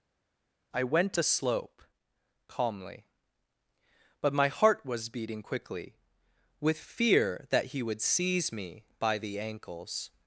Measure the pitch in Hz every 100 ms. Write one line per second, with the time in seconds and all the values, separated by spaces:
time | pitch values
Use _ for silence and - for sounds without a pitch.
0 | _ _ _ _ _ _ _ 127 127 156
1 | 196 180 156 - 131 113 - _ - _
2 | _ _ _ _ - - 120 101 92 90
3 | _ _ _ _ _ _ _ _ _ _
4 | _ _ 147 143 139 - 220 165 131 117
5 | 113 120 110 107 - 127 - 92 87 _
6 | _ _ _ _ _ _ 151 156 - -
7 | 233 160 104 92 - 123 - 139 113 107
8 | - - 180 180 - 110 92 95 _ _
9 | 110 107 104 101 110 107 - 85 87 -
10 | - _